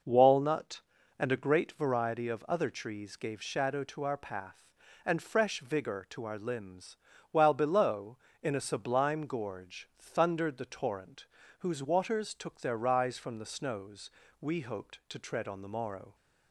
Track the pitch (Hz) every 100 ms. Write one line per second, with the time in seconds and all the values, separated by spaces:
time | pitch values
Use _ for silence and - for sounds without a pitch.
0 | - 120 131 139 147 156 - - _ _
1 | _ - 135 131 139 156 - - 147 120
2 | 117 117 117 113 - 170 143 - 117 104
3 | 104 - 113 107 - 147 135 143 135 -
4 | 143 143 - 104 95 - _ _ - -
5 | 175 165 - 220 214 - 127 151 117 98
6 | - - 110 107 110 123 95 92 - -
7 | _ - _ 160 151 139 151 196 160 107
8 | 104 123 _ _ 156 139 - 131 110 127
9 | 143 156 147 123 104 92 92 - - _
10 | - - 170 165 165 131 127 - 131 98
11 | 92 135 - _ - _ 180 147 139 180
12 | 185 220 208 - 170 - 143 113 123 127
13 | 127 117 139 113 107 - 143 107 98 101
14 | - _ - _ 143 170 113 101 - -
15 | _ 131 - 123 107 98 98 110 113 95
16 | 104 _ _ _ _